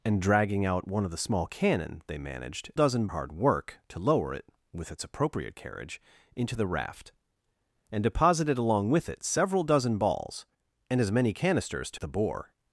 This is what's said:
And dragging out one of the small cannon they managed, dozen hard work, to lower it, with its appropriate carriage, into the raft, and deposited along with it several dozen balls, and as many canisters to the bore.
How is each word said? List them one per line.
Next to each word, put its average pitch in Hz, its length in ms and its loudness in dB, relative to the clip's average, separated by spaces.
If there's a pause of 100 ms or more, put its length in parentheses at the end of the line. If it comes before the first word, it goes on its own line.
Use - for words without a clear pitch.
And 104 180 2
dragging 101 440 4
out 92 220 0
one 101 180 0
of 87 60 -4
the 82 60 -8
small 90 280 0
cannon 80 600 -2
they 78 100 -6
managed, 65 560 -10
dozen 123 340 2
hard 76 260 -6
work, 95 460 0 (100)
to 82 100 -10
lower 92 340 0
it, - 120 -8 (260)
with 85 200 -10
its - 120 -12
appropriate 87 520 -4
carriage, - 460 -12 (320)
into 120 220 -4
the 107 120 0
raft, - 440 -4 (800)
and 107 120 -2
deposited 151 540 2
along 110 320 2
with 156 200 2
it 67 140 -10
several 185 400 0
dozen 127 340 2
balls, 92 480 0 (440)
and 127 120 4
as 98 100 2
many 117 220 4
canisters 156 580 0
to - 80 -14
the - 80 -6
bore. 76 460 -4 (180)